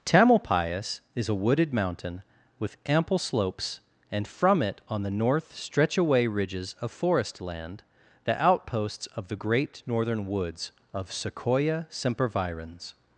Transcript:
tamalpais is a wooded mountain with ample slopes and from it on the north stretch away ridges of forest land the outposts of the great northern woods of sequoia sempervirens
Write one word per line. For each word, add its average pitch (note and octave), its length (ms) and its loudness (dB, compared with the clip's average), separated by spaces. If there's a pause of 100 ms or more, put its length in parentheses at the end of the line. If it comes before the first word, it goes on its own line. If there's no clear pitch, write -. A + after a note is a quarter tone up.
tamalpais G#2 960 4 (140)
is A2 140 -2
a A2 40 2
wooded C3 400 2
mountain F#2 480 -2 (380)
with - 260 -4
ample E3 320 2
slopes - 640 -2 (320)
and G#2 160 -4
from F#3 340 2
it G2+ 280 -2
on G#2+ 140 -2
the G2 80 -2
north A#2 440 0
stretch - 420 0
away C#3 300 4
ridges F#2+ 540 -4
of A#2 100 -6
forest E3 480 0
land F2 440 -8 (420)
the A#2+ 160 0
outposts B2+ 760 0
of G2+ 120 -8
the A2 80 -6
great A2+ 540 -2
northern A2+ 400 -2
woods F2+ 440 -4 (220)
of F#2+ 200 -8
sequoia D3 760 -2
sempervirens F2+ 1040 -4 (220)